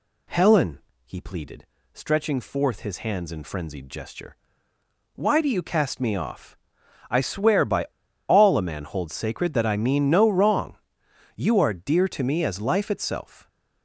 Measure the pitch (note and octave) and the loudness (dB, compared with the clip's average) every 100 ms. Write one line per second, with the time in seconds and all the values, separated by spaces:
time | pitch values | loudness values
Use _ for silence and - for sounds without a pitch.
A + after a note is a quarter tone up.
0 | _ _ _ - G3 G#3+ F#2+ C#2 _ _ | _ _ _ 2 6 6 4 -4 _ _
1 | _ F2+ - F2+ C#2+ - - _ _ - | _ -10 -8 -8 -8 -12 -18 _ _ -18
2 | - D#3 - C3+ - C#3 C#3 A2 G#2+ - | -2 -2 0 -4 -4 -2 0 -2 -8 -6
3 | A2 G2 E2 D#2+ D2 F#2+ E2 C#2+ C2+ D2 | -4 -4 -4 -8 -6 -6 -6 -8 -12 -12
4 | C2+ - G1+ _ _ _ _ _ _ _ | -12 -14 -18 _ _ _ _ _ _ _
5 | _ - E3 D4 D4 G#3 - E3 C#3+ - | _ -4 0 2 2 -2 -2 -2 -2 -2
6 | B2 G2+ C2+ - - _ _ _ _ _ | -2 0 -4 -8 -18 _ _ _ _ _
7 | - B2 - - G#3+ G3+ A#2+ F#2 - _ | -2 -2 -2 0 2 4 2 0 -2 _
8 | _ _ - F3+ G#3 C3 F2+ D2+ D2+ G2 | _ _ 2 6 6 4 0 -6 -6 -6
9 | E2 - A2 A2 C3+ C3 A2 G#2 A#2 C#3+ | -6 -6 -6 -2 -2 0 0 0 0 2
10 | C#3 E3+ A3 F#3 G#3 F3 - - _ _ | 2 4 4 4 2 2 -4 -12 _ _
11 | _ _ _ - D3+ A3+ C#3 F#2 - E3+ | _ _ _ -4 2 4 2 0 0 0
12 | F#3 - B2+ D#3+ C3+ F#2+ A2 F3 - G#3 | 0 -2 -2 0 -2 -2 -2 -2 -2 -6
13 | - - - - _ _ _ _ | -4 -8 -8 -20 _ _ _ _